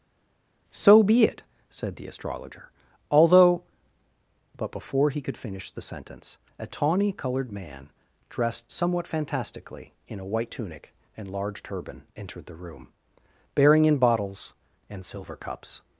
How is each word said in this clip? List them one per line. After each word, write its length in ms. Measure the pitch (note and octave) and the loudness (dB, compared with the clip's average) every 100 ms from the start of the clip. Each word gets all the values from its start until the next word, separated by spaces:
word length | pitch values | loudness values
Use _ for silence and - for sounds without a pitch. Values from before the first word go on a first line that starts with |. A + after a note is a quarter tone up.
| _ _ _ _ _ _ _ | _ _ _ _ _ _ _
"So 340 | - - G#3+ | 2 8 8
be 180 | G3+ A#3 | 8 4
it," 200 | A#3 - _ _ _ | 4 0 _ _ _
said 280 | - G#2+ F2+ | -6 -6 -6
the 100 | D2 | -12
astrologer; 640 | - - C2+ C2 - - _ _ _ _ | -8 -8 -8 -10 -16 -20 _ _ _ _
"although" 540 | D3 E3 F3+ F3+ F3 _ _ _ _ _ _ _ _ _ - | 6 8 8 8 4 _ _ _ _ _ _ _ _ _ -8
But 140 | A2 | -6
before 400 | G2 - C3+ D3 | -6 -4 0 0
he 100 | C#3 | 0
could 160 | C3+ A2+ | -6 -8
finish 340 | A2 F#2+ - | -10 -8 -10
the 100 | - | -6
sentence, 580 | - D#2+ - C2+ - - _ - | -6 -6 -12 -12 -10 -12 _ -12
a 80 | A2+ | -12
tawny 460 | - D3 F#3 G3+ | -2 0 2 0
colored 380 | G3 C3 B2+ B2+ | -2 -4 -2 -4
man, 400 | G2+ E2+ C#2 C#2+ _ _ _ _ | -8 -10 -14 -16 _ _ _ _
dressed 440 | - A#2 - - | -2 -2 -2 -4
somewhat 360 | - F3 F3 - | -2 0 -2 -2
fantastically, 840 | D#3+ D3+ C3+ A2+ - - D2 - _ _ | -4 -2 -4 -4 -8 -14 -14 -16 _ _
in 120 | G#2 | -8
a 80 | F#2+ | -2
white 260 | A2 A#2+ | -2 -2
tunic 420 | - G2+ D2+ - _ _ | -6 -8 -8 -16 _ _
and 160 | - G2 | -14 -8
large 320 | G2 G2+ G#2 | -4 -4 -6
turban, 420 | - F#2+ D2+ C#2 - | -8 -6 -6 -14 -16
entered 300 | - G2+ - | -12 -12 -12
the 100 | D2+ | -12
room 380 | E2 F2 C#2+ C2 _ _ _ _ _ _ | -12 -12 -12 -16 _ _ _ _ _ _
bearing 300 | - C#3+ D#3 | 4 6 6
in 140 | D#3 D3 | 4 4
bottles 560 | B2 A#2 G2+ G2 - _ _ _ _ | 4 2 -2 -8 -14 _ _ _ _
and 160 | G2 | -10
silver 300 | F#2 E2 D#2 | -8 -10 -10
cups. 460 | - - B1 - - _ | -10 -10 -10 -12 -16 _